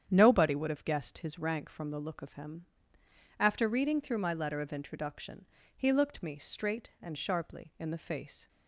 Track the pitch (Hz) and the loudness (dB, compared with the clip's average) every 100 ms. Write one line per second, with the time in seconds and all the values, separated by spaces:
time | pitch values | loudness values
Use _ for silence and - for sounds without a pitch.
0 | _ 185 220 214 156 143 160 151 - 147 | _ 8 10 10 4 2 -2 -4 -2 -2
1 | - - 156 170 160 156 151 - 151 147 | -2 -8 -8 -4 -4 -4 -6 -8 -6 -4
2 | 151 156 147 - 151 165 175 _ _ _ | -6 -8 -12 -10 -10 -12 -16 _ _ _
3 | _ - - - 208 - 220 240 285 302 | _ -20 -20 0 0 2 0 2 2 0
4 | - 226 180 165 151 147 147 147 143 156 | 0 -2 0 -2 -2 -4 -4 -6 -8 -6
5 | 147 - - - - _ _ _ 262 269 | -6 -8 -14 -14 -20 _ _ _ 2 4
6 | 285 - 165 143 - - 208 226 - _ | 2 -2 -8 -8 -10 -4 -4 -4 -10 _
7 | 175 151 - 175 160 151 - _ 165 160 | -10 -6 -2 -2 -2 -12 -14 _ -6 -6
8 | - 147 139 - - _ | -6 -8 -6 -14 -14 _